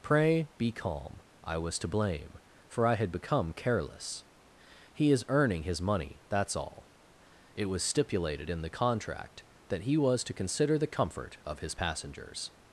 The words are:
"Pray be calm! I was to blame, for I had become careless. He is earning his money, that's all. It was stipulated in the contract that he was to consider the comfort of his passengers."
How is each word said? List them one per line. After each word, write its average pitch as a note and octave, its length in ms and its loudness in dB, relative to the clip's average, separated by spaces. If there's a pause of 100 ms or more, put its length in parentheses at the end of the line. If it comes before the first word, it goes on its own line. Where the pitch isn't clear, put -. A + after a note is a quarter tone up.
"Pray D#3 460 4 (100)
be A#2 140 2
calm! D2 500 -6 (220)
I D#2+ 140 -2
was E2 220 -2
to - 80 -2
blame, F2 520 0 (280)
for A#2 200 2
I A#2 80 6
had G2+ 160 0
become F2 420 0
careless. - 720 -4 (680)
He D3 180 4
is C3 160 4
earning B2 360 2
his E2 180 -2
money, F2+ 480 0
that's G2+ 260 0
all. - 340 -8 (680)
It G#2 100 -2
was F#2+ 180 0
stipulated D#2+ 680 0
in E2+ 120 -2
the D#2+ 80 -4
contract - 760 -2 (240)
that F#2 160 -2
he C#3 140 2
was C3 280 4
to - 80 -6
consider D3 440 0
the D3+ 100 0
comfort - 580 -2
of D2+ 140 -6
his D#2+ 160 -6
passengers." - 760 -6 (220)